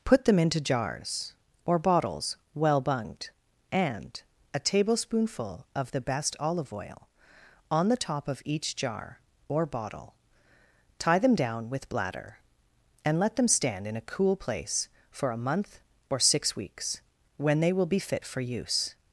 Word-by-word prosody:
Put 260 Hz, +1 st, +6 dB
them 225 Hz, -7 st, +7 dB
into 165 Hz, -1 st, +3 dB
jars 135 Hz, -6 st, -2 dB, 0.3 s
or 175 Hz, +1 st, +3 dB
bottles 170 Hz, -1 st, +1 dB, 0.2 s
well 150 Hz, -2 st, +3 dB
bunged, 130 Hz, -4 st, -4 dB, 0.4 s
and -, -, -2 dB, 0.3 s
a 145 Hz, -, -1 dB
tablespoonful 225 Hz, -, +1 dB
of 135 Hz, -3 st, -3 dB
the 140 Hz, -, -2 dB
best 135 Hz, +3 st, -1 dB
olive 155 Hz, -4 st, -2 dB
oil 105 Hz, -, -12 dB, 0.6 s
on 160 Hz, +4 st, +3 dB
the 250 Hz, +2 st, +4 dB
top 150 Hz, -, -4 dB
of 135 Hz, -3 st, -4 dB
each 150 Hz, +1 st, -3 dB
jar -, -, -6 dB, 0.3 s
or 155 Hz, +4 st, +1 dB
bottle. 110 Hz, -9 st, -9 dB, 0.8 s
Tie 170 Hz, +2 st, +5 dB
them 255 Hz, +2 st, +6 dB
down 115 Hz, -, -2 dB
with 135 Hz, +1 st, -7 dB
bladder, -, -, -5 dB, 0.7 s
and 155 Hz, +2 st, +3 dB
let 215 Hz, +3 st, +1 dB
them 260 Hz, -3 st, +5 dB
stand 110 Hz, -, +3 dB
in 110 Hz, -, -6 dB
a 115 Hz, -, -6 dB
cool 195 Hz, +9 st, +1 dB
place -, -, -2 dB, 0.2 s
for 140 Hz, -3 st, -2 dB
a 115 Hz, -, -6 dB
month 145 Hz, -, -3 dB, 0.3 s
or -, -, -1 dB
six -, -, +6 dB
weeks, -, -, -5 dB, 0.4 s
when 150 Hz, +1 st, +3 dB
they 170 Hz, +2 st, +4 dB
will 185 Hz, 0 st, +2 dB
be 195 Hz, +3 st, +1 dB
fit -, -, -4 dB
for 130 Hz, -, -6 dB
use. 120 Hz, -4 st, -1 dB
155 Hz, 155 wpm, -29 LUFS, 135-190 Hz, 0.8 s, them